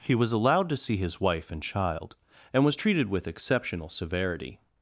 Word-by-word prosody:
He 135 - +2
was 120 -1 +2
allowed 135 - +4
to 145 - 0
see 125 -5 -2
his 90 -2 -4
wife 85 -4 0
and 80 -2 -8
child, - - -3 0.4
and 130 +2 +6
was 145 -1 +5
treated 150 - +2
with 95 -3 -2
exceptional 80 0 -2
severity. 90 -1 -4
100 Hz, 185 wpm, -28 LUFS, 85-135 Hz, 0.4 s, and